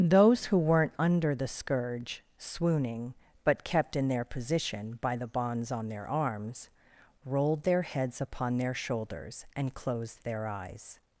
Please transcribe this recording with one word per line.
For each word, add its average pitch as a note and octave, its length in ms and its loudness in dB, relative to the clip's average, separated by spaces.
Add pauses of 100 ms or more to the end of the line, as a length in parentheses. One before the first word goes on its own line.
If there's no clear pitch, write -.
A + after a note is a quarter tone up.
Those G3 420 8
who G3 120 4
weren't D#3+ 400 4
under D#3+ 380 2
the C3 120 -4
scourge, B2 760 -4 (160)
swooning, B2+ 720 -2 (300)
but D3 200 2
kept - 320 0
in C#3 120 2
their B2 180 0
position A2+ 760 -4
by B2 160 -2
the A#2+ 120 -6
bonds A#2+ 440 -2
on A2+ 180 -4
their G#2 180 -8
arms, A#2+ 640 -4 (540)
rolled C#3+ 420 0
their F3+ 180 4
heads C3 360 -4
upon B2 380 -2
their B2+ 160 0
shoulders - 720 -6 (100)
and C#3 200 -4
closed A#2 480 -6
their A2 240 -4
eyes. G2+ 520 -10 (200)